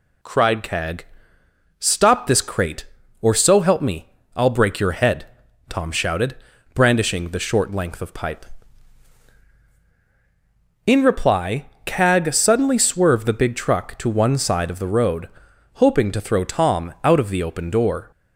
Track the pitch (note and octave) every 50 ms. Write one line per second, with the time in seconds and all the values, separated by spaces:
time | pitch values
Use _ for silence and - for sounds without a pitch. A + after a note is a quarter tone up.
0 | _ _ _ _ _ - - C3+ A#2 A2+ A2+ A2 - - G2+ E2+ D#2+ D#2+ F2 F2
1 | - - - - _ _ _ _ _ _ _ _ _ _ _ _ - - - -
2 | G3+ G#3+ A#3+ - - - B2+ - - - - - F#2+ D#2+ C2 - - - - _
3 | _ _ _ _ - A2+ A2 - - - G3 G3+ E3+ F3+ F3+ - D3 A#2+ E2+ D#2
4 | - _ _ _ _ _ _ - B2 B2+ A#2 A#2+ A2 G2+ - - G#2 F#2 F2 -
5 | B2 A#2+ F2+ D2+ - - - _ _ _ _ _ _ _ - - E2 E2 D#2+ -
6 | - F#2 E2 F2+ A#2 C3+ - - - _ _ _ _ _ _ - B2+ A#2+ A#2+ A2+
7 | G#2+ - - F2+ F2 E2 F2 F2+ - - - G#2+ F#2+ - G2 G2 F2+ E2+ - -
8 | F#2 - _ - - D#2+ D#2 - - - - - - - - - - - - _
9 | - _ _ _ _ _ _ _ _ _ _ _ _ _ _ _ _ _ _ _
10 | _ _ _ _ _ _ _ _ _ _ _ _ _ _ _ _ _ G#3 B3+ C#4
11 | C4 C4 C4 - - C#3 G#2 F2+ F2 F2+ G#2+ D3 - - _ _ - - - -
12 | F#3 F3+ F3+ F#3 E3 D#3+ - - - - A3+ A#3+ C4+ C4+ C4 A#3 - - - F3
13 | F#3 E3 B2+ A2 G#2+ A#2 G#2+ - B2+ B2 A#2+ - - - A#2+ F2 - - - -
14 | - A#2+ G#2+ G#2+ A2 A#2+ C#3 C3+ - - G2 F2 F2 F2 F2 F2+ G2 F2+ G2+ A#2
15 | A#2+ G2 E2 E2 E2 - - - - _ _ _ _ _ _ - B3 C#4 C4+ -
16 | A2+ G2+ F#2 A2 - - A2+ F#2+ F#2 - - - E3 D3+ G#2 E2 E2+ F2 - _
17 | - C#3+ E3+ D#3 A#2 G2+ G2 F2+ E2+ E2 - - E2+ E2+ F2+ A2+ A#2+ G#2 E2+ E2+
18 | - - _ _ _ _ _